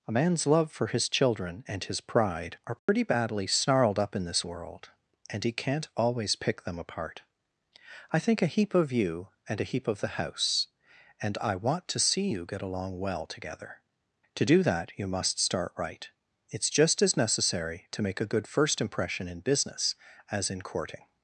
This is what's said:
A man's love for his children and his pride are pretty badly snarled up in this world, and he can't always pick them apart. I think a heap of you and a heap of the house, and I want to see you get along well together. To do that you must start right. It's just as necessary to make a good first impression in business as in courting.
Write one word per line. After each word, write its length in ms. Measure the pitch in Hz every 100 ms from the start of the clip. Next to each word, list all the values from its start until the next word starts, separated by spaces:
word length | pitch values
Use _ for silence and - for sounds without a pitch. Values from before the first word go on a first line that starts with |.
| -
A 40 |
man's 360 | 110 170 165 143
love 240 | 160 160
for 160 | - 113
his 200 | 120 -
children 560 | - 131 104 87 92 -
and 160 | 101
his 180 | - 98
pride 560 | - 123 104 82 87 -
are 80 | -
pretty 300 | 120 - 208
badly 420 | 233 120 113 107
snarled 540 | 95 - - 131 120 101
up 160 | 101
in 100 | 104
this 180 | 87 87
world, 480 | 90 85 82 87 - _ _ _ -
and 140 | 107
he 80 | 120
can't 380 | 117 - 147 - -
always 400 | 120 123 101 -
pick 260 | - -
them 160 | - 85
apart. 440 | 82 - 80 - _ _ _ _ _ - - - -
I 60 | 160
think 220 | 233 226
a 120 | 160
heap 200 | - 208
of 200 | 180 151
you 340 | 123 92 82 98 _ -
and 100 | 107
a 80 | 113
heap 220 | 127 -
of 100 | 104
the 160 | 117
house, 520 | - 82 - - - - _ _ - - _
and 160 | 104 101
I 180 | 110 95
want 320 | 110 170 -
to 100 | 120
see 320 | - - 196
you 160 | 101
get 160 | 85 98
along 380 | 98 92 95 90
well 260 | 95 87
together. 560 | 82 - 87 - - - _ _ _ _ _
To 100 | -
do 180 | 113 175
that 280 | 165 85 - -
you 100 | 98
must 320 | 92 92 -
start 340 | - 95 87 -
right. 300 | 82 80 - _ _ _ _
It's 180 | 110 -
just 320 | - 165 -
as 160 | 190 -
necessary 680 | 113 - - 90 82 85 _
to 100 | -
make 180 | 101 95
a 100 | 107
good 160 | 110 104
first 360 | - 151 -
impression 440 | 113 - 90 - 90
in 140 | 87
business 540 | - 139 - - - - - - -
as 200 | 104 92
in 100 | 95
courting. 460 | - 87 76 - - _